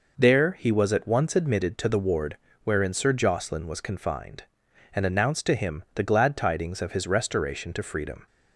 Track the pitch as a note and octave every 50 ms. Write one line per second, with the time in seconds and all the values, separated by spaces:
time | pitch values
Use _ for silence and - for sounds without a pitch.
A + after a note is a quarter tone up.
0 | _ _ _ - B2+ B2 B2+ C3+ D3+ F3 F#3+ - - A#2+ G#2+ G#2+ G2+ G2+ G#2+ F#2+
1 | - G2+ A2 B2 D#3 D#3+ - F#3+ E3+ C#3+ A#2 G2 F#2 F2 - - - A2+ A2 G#2
2 | F#2+ F#2 F2 D#2 D2+ D2+ - _ _ _ _ _ _ A2+ G#2+ G2 G2 F#2 F#2 -
3 | - C3+ C3+ B2 A#2 G2+ F2 E2+ - - - D#2+ E2 E2 D2+ - - - G2 F2
4 | - - D2 B1 G1+ - - - - _ _ _ _ _ _ _ - _ - G2+
5 | F#2+ F#2 F2+ G2 G#2+ C3 D#3 - - - D3+ G#2+ G#2+ F2 D#2 D2+ - _ _ -
6 | G2+ F#2+ G#2+ G#2+ A#2+ C#3+ C#3+ - - F2+ E2 D#2+ E2+ E2 F#2 - F#2+ F2 - G2
7 | F2+ F2 F#2+ G#2 - - - A2 D2+ C#2+ C#2+ - - F2 E2 - - - - D#2
8 | D2 - - - - _ _ _ _ _ _